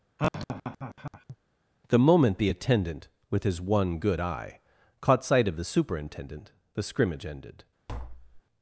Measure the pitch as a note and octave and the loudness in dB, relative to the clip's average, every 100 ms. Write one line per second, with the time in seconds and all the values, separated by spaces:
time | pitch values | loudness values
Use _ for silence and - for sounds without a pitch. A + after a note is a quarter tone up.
0 | _ _ D3 - - - - - B2+ - | _ _ -4 -4 -10 -10 -10 -10 -14 -12
1 | C#3+ - - - _ _ _ _ _ A#2+ | -16 -18 -20 -20 _ _ _ _ _ 4
2 | C3+ F3 B2 F#2 G2 - - A#2 E2 D2 | 6 8 6 4 0 0 2 2 2 -6
3 | - _ _ G#2 G#2 F2 F2+ G#2 F#2 E2 | -14 _ _ -2 0 -2 0 2 2 0
4 | G#2 E2 F2 C#2 G1+ - _ _ _ _ | -2 -2 -4 -6 -10 -16 _ _ _ _
5 | - B2+ - C3 G2+ D#2 E2+ E3 D#3+ E2 | 2 2 4 2 4 -2 -2 -2 0 -4
6 | D2+ - C#2 D2 - _ _ - G#2 - | -6 -12 -12 -14 -16 _ _ -8 -6 0
7 | F#2+ D2 E2 C#2+ - - _ _ - A1 | 0 0 -10 -12 -16 -20 _ _ -14 -12
8 | - - - - _ _ | -10 -14 -18 -20 _ _